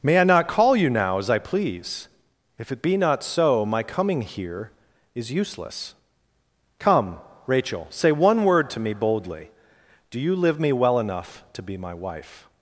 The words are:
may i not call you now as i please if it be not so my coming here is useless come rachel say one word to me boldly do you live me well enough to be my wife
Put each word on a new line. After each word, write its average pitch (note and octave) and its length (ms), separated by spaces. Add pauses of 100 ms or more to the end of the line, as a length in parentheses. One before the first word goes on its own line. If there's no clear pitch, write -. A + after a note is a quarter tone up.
may D#3+ 160
i F3+ 40
not F3+ 240
call B3 280
you F3+ 140
now G2 280
as G2 120
i A2+ 100
please G#2+ 680 (500)
if A#2+ 140
it B2+ 100
be F#3 160
not D#3+ 260
so C3+ 420
my A2 180
coming F#3 400
here G2 500 (420)
is A#2 180
useless - 640 (840)
come A2 380 (280)
rachel B2 440
say - 220
one G3+ 320
word F3 280
to A#2 80
me A2 140
boldly G2+ 580 (580)
do A#2+ 100
you F3 160
live E3 240
me D3 120
well B2 280
enough F#2 440 (100)
to - 80
be F#2+ 160
my F2+ 160
wife E2+ 540 (140)